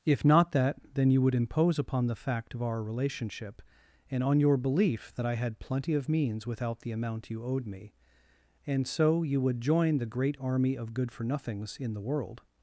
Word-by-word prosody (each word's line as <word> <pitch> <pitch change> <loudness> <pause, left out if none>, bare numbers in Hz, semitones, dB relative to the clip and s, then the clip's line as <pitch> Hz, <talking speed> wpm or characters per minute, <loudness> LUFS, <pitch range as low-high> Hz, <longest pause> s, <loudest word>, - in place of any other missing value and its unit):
If 150 -2 +3
not 170 +4 +8
that, 135 0 +2 0.2
then 135 -1 +5
you 130 0 +5
would 130 0 +4
impose 155 +8 +2
upon 130 -3 0
the 120 - -2
fact 115 +1 -5
of 120 -1 -5
our 115 -1 -2
relationship, 115 -2 -5 0.5
and 130 -2 -1
on 140 +3 +4
your 145 -1 +5
belief 135 - +1
that 120 - -4
I 120 0 0
had 115 -2 -4
plenty 135 +4 -3
of 145 -3 0
means 125 -8 0
without 115 0 -4
the 120 - -7
amount 115 0 -5
you 115 0 -7
owed 130 -1 -3
me: 100 +1 -12 0.7
and 135 -2 -1
so 160 +1 +3
you 140 -3 0
would 125 -2 0
join 155 +3 +3
the 120 - -2
great 130 +5 -2
army 130 0 0
of 115 -1 -8
good 125 0 -2
for 115 - -9
nothings 115 -6 -5
in 120 -5 -5
the 105 - -7
world. 130 0 -4
130 Hz, 210 wpm, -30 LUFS, 115-140 Hz, 0.7 s, not